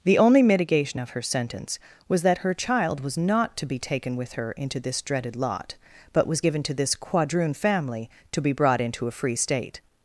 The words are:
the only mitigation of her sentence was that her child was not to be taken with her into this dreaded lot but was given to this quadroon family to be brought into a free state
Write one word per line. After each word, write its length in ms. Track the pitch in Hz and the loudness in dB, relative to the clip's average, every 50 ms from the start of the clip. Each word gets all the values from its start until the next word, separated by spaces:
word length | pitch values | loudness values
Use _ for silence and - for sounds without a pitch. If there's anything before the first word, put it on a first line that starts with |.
| _ | _
the 140 | 180 196 | 4 6
only 240 | 202 214 233 254 277 | 6 8 8 8 8
mitigation 580 | 254 220 196 185 180 - 160 151 143 - - | 8 6 4 4 4 2 2 2 2 -2 -6
of 120 | 127 123 - | -8 -8 -6
her 120 | - 123 | -8 -8
sentence 560 | 117 - - 131 120 117 - 95 104 - - - - - - _ _ | -6 -2 -2 -2 -2 -4 -8 -12 -10 -10 -10 -12 -12 -20 -20 _ _
was 140 | _ 185 180 | _ -2 2
that 180 | 160 185 180 - | 4 4 2 4
her 140 | - 185 180 | 0 -4 -2
child 480 | - - - 254 240 180 160 - 139 | -2 -2 -2 0 0 0 -2 -2 -4
was 160 | 131 143 - | -6 -6 -2
not 400 | 165 170 190 214 226 226 - _ | -2 0 2 2 2 0 -2 _
to 80 | - - | -8 -6
be 140 | 131 135 123 | -6 -6 -6
taken 360 | - - 147 127 - 127 123 | -4 -4 -4 -4 -2 -4 -4
with 180 | 123 123 - - | -4 -6 -6 -6
her 200 | - 117 113 - | -6 -6 -6 -6
into 260 | - 139 131 - 139 | -6 -8 -6 -6 -6
this 220 | 123 127 127 - | -6 -4 -6 -6
dreaded 340 | - - 143 131 120 120 117 | -4 -4 -4 -4 -4 -6 -6
lot 400 | 120 131 123 98 85 - - - - _ - - - - - - | -4 -4 -4 -4 -6 -8 -12 -18 -20 _ -20 -20 -20 -20 0 2
but 140 | 165 - | 2 2
was 140 | - 165 143 | 2 0 0
given 240 | - 165 151 156 139 | 0 0 0 0 -4
to 100 | - 143 | -4 -2
this 200 | 131 143 131 - | -2 -2 -2 -2
quadroon 600 | - - - - 175 156 139 165 175 170 156 143 | -6 -4 -2 0 0 0 2 0 0 0 0 -2
family 560 | - - 208 202 185 151 127 117 113 113 - _ - _ _ | 0 0 0 0 0 -2 -4 -6 -8 -10 -12 _ -20 _ _
to 80 | - 160 | -6 -2
be 120 | 143 147 | 0 0
brought 280 | 131 - 147 135 127 117 | 2 4 4 4 4 2
into 260 | 120 117 113 - 120 | 0 -4 -4 -4 -4
a 100 | 120 - | -6 -4
free 200 | - - 131 117 | -4 -4 -2 -2
state 460 | 117 - - 151 127 - - - - _ _ _ _ | -2 -2 -2 -2 -2 -4 -8 -14 -20 _ _ _ _